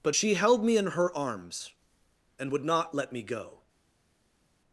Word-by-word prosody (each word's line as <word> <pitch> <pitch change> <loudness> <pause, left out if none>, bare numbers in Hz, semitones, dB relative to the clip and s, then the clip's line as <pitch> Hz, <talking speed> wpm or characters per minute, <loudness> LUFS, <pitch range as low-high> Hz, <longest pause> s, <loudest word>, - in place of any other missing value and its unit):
But 150 -1 +2
she 210 +5 +4
held 215 +4 +4
me 230 -1 +5
in 200 -3 0
her 175 0 -1
arms, 105 - -7 0.7
and 135 +1 -7
would 145 0 -2
not 165 0 0
let 140 -2 -4
me 120 -2 -8
go. - - -10
160 Hz, 165 wpm, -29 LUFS, 135-195 Hz, 0.7 s, me